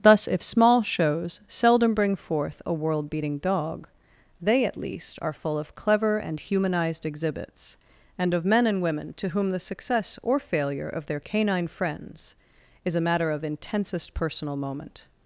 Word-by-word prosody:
Thus, 215 -1 +9
if 185 - 0
small 235 +1 +7
shows 170 -2 0
seldom 235 -1 +5
bring 205 -2 +2
forth 150 -4 -4
a - - -2
world 155 -2 -1
beating 150 -2 -3
dog, 165 -1 -2 0.5
they 230 +8 +4
at 210 - -2
least - - -6
are 155 - -3
full 150 +1 -4
of 150 0 -7
clever 215 0 +2
and 155 -7 -6
humanized 170 -3 -1
exhibits 155 0 -6 0.4
and 180 -1 +1
of 175 0 0
men 230 +4 +5
and 205 -4 +1
women 160 -4 -2
to 195 - -4
whom 200 +1 0
the 185 - -1
success 215 +4 -2
or 255 +4 +2
failure 140 - -2
of 165 - -6
their 145 0 -4
canine 195 -2 0
friends 165 -2 -6 0.5
is 180 -1 -2
a - - +3
matter 170 -1 +1
of 150 0 -3
intensest 175 +4 -4
personal 150 -3 -4
moment. 140 +2 -8
170 Hz, 170 wpm, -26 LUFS, 155-205 Hz, 0.5 s, Thus